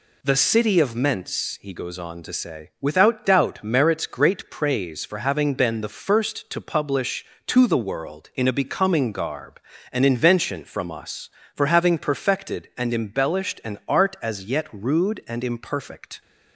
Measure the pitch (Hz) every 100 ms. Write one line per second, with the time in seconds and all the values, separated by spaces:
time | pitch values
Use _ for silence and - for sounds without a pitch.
0 | _ _ 139 135 - 226 226 185 135 117
1 | 143 104 90 - - - 101 90 90 90
2 | 85 85 82 - 87 80 78 _ 139 185
3 | 214 226 - 190 110 - 107 123 156 160
4 | - - 151 196 - - 147 123 87 78
5 | - 107 131 143 147 131 120 113 107 -
6 | - 214 208 - - - - 160 147 135
7 | 127 - - _ - 247 240 151 98 85
8 | 78 76 - - 127 127 135 - 190 170
9 | 123 101 82 71 - - _ - - 127
10 | 135 123 156 185 - 87 73 104 90 78
11 | 71 - - _ - - 143 170 175 170
12 | - 139 - 196 - 92 - - 123 117
13 | 104 135 139 185 190 - 113 101 - 147
14 | 190 - 113 101 95 139 - 101 113 160
15 | 190 214 - 117 123 120 - 143 - -
16 | - - _ _ _